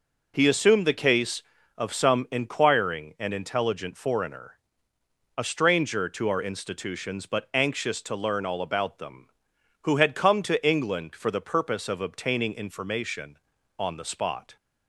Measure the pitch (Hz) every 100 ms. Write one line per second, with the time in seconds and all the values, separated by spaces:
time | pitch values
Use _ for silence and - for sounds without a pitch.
0 | _ _ _ - 143 139 202 220 165 139
1 | 139 120 117 - _ _ _ - 117 -
2 | 139 123 123 123 117 - 151 131 95 80
3 | 76 - 104 101 95 123 117 95 92 90
4 | 135 117 85 65 62 _ _ _ _ _
5 | _ _ _ - - - 160 175 143 110
6 | 90 - 110 95 98 95 - 92 101 90
7 | - 98 - 107 - 131 139 139 120 110
8 | - 101 107 101 95 90 87 101 98 _
9 | 73 69 65 _ _ _ _ _ - 143
10 | 156 127 190 208 180 165 151 160 113 90
11 | 80 - 117 98 - 165 160 107 - 92
12 | 92 - 131 123 113 104 104 - 95 113
13 | 117 - 73 73 _ _ _ - 95 80
14 | 80 - 95 64 - - _ _